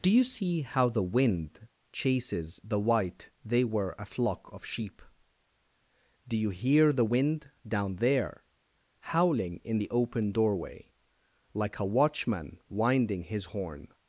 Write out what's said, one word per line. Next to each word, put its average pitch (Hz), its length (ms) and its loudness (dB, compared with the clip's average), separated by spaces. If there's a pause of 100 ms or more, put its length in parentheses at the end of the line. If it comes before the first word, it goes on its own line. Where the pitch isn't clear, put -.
Do 180 80 2
you 240 140 6
see 175 400 -2
how 127 260 2
the 110 140 0
wind 92 640 0 (260)
chases 104 720 -2
the 107 160 -2
white 104 520 0 (120)
they 120 220 0
were 104 320 -2
a 104 80 -8
flock 104 480 -2
of 98 120 -14
sheep? - 380 -8 (1300)
Do 113 80 -2
you 107 140 0
hear 139 420 2
the 127 140 2
wind 139 440 0 (160)
down 101 300 -2
there, 117 480 0 (560)
howling 123 640 0
in 110 160 0
the 104 140 0
open 117 420 0
doorway 98 580 -2 (600)
like 104 260 -2
a 104 60 0
watchman 107 840 0
winding 107 560 0
his 101 220 -4
horn? 82 420 -8 (220)